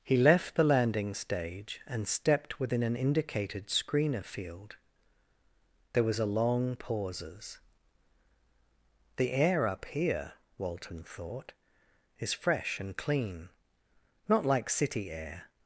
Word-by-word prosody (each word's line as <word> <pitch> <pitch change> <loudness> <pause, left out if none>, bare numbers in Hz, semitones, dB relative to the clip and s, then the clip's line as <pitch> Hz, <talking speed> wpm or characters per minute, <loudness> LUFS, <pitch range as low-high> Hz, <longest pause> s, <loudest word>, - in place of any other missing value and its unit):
He 130 - +3
left 155 +8 +6
the 165 - +6
landing 115 -8 +3
stage 90 +1 -6
and 110 -4 -4
stepped 145 +4 +1
within 125 -2 0
an 115 0 0
indicated 120 -7 -1
screener 145 -1 +1
field. 95 +2 -11 1.2
There 120 - +4
was 110 0 0
a 110 - +2
long 120 +4 +1
pauses. 95 -9 -7 1.6
The 130 -1 +1
air 150 +1 +3
up 95 -2 -5
here, - - -2 0.2
Walton 85 -1 -8
thought, - - -11 0.7
is - - -1
fresh - - 0
and 95 -1 -8
clean, 100 - -3 0.8
not 220 0 +5
like 130 -4 +2
city 125 - 0
air. 80 -2 -10
115 Hz, 120 wpm, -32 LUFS, 100-135 Hz, 1.6 s, left